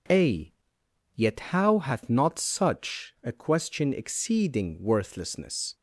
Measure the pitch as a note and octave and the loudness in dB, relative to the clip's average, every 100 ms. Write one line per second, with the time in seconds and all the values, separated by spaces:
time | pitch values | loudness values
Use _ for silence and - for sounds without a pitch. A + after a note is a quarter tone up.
0 | - F#3+ E3 F2 - _ _ _ _ _ | 4 4 4 0 -6 _ _ _ _ _
1 | _ - A2 - - F3+ G#3 G#3+ C#3+ B2 | _ 0 0 0 -2 2 4 2 0 -4
2 | - A#2+ D#3 - - - F3+ - - - | 0 2 2 0 -6 0 0 0 -6 -10
3 | - _ - - - D#3+ - - C#3+ - | -14 _ -10 -8 0 0 0 -2 -2 -2
4 | - - - A3+ G3 A2+ F2+ D#2 G2+ A2 | -6 -8 -2 0 2 0 -2 -4 2 2
5 | F#2 - D#2+ - C2+ - - - | 2 -8 -8 -10 -10 -8 -10 -10